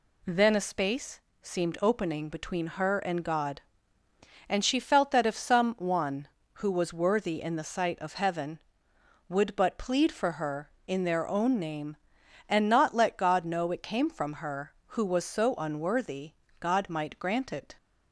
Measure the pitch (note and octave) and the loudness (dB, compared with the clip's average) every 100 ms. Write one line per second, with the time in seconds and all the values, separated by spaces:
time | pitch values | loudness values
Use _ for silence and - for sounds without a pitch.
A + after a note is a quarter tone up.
0 | _ _ - F3 G#3+ G#3 - - G3 B3+ | _ _ -6 4 4 4 -2 -2 -2 -2
1 | - - _ _ - - E3+ E3 G3+ A#3+ | -8 -18 _ _ -10 -2 -2 2 2 2
2 | F3+ D3+ D3+ D#3+ - F3+ E3 - F#3+ G3+ | -2 -4 -6 -10 -6 -4 -4 -2 0 0
3 | - F3 E3 D#3 C#3+ C#3 _ _ _ _ | -2 -4 -2 -2 -2 -8 _ _ _ _
4 | _ _ - - - G3+ G3 B3+ - C#4+ | _ _ -20 -20 -2 0 0 -2 4 4
5 | C#4 B3+ A3+ - - A#3+ A#3 A3 F3+ F3+ | 6 4 2 -2 2 4 4 -2 -2 0
6 | D3 C#3 C#3+ _ _ - G#3 F3+ E3+ E3 | 0 -4 -10 _ _ -6 -2 0 -2 0
7 | F3+ G#3+ F3+ D#3+ E3 E3 D#3 - F3 - | 2 2 0 -4 -4 -6 -6 -4 -4 -4
8 | D#3 - G3 E3+ C#3+ D#3+ _ _ _ _ | -10 -2 0 0 -8 -10 _ _ _ _
9 | _ _ _ F3+ G3+ - F3+ - - C4 | _ _ _ 0 0 2 2 2 -2 2
10 | D#4+ - F#3 D3+ D3+ C#3 D3 _ - F#3+ | 2 2 -4 -2 -4 -4 -8 _ -4 -2
11 | F3 E3 - G3+ A#3+ A#3+ D#3+ D3+ D3 D3+ | 0 0 0 0 2 0 -2 -6 -8 -10
12 | _ _ _ - - G#3 G#3+ A#3 D4+ A#3 | _ _ _ -20 -2 2 4 6 4 4
13 | A3 - F3+ F#3 E3+ E3+ E3+ F3 - A3 | 2 4 2 2 2 -2 -2 -4 -4 -2
14 | D#4 - D3 D3 D#3 C#3 D3 _ _ - | -2 -2 -6 -4 -6 -6 -10 _ _ -4
15 | G3+ F3+ - - A#3 - D#3 D3+ E3 A#3+ | 0 0 0 0 0 0 -4 -2 -2 -2
16 | - C#3 D#3 _ _ _ E3+ F#3 G3 D#3+ | -2 -10 -12 _ _ _ 0 0 0 -4
17 | D3+ - F3+ A#3 C4 C#3+ - - _ _ | -4 -4 -2 -2 -2 -8 -10 -20 _ _
18 | _ | _